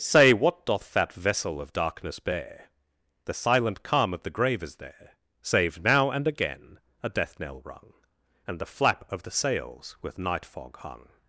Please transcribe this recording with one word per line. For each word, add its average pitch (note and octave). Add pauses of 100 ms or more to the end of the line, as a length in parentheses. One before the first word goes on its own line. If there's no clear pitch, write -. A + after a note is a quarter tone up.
Say, C3+
what A#2+
doth -
that F#2
vessel F2+
of D2
darkness E2
bear? - (560)
The -
silent A#2
calm A#2
of E2+
the F#2+
grave A2
is C#2+
there, - (240)
Save E2+
now C3+
and C#3+
again C#2 (240)
a -
death -
knell C#2
rung, - (560)
And F2
the E2
flap -
of F#2
the -
sails C2
with -
night F2+
fog -
hung. B1 (180)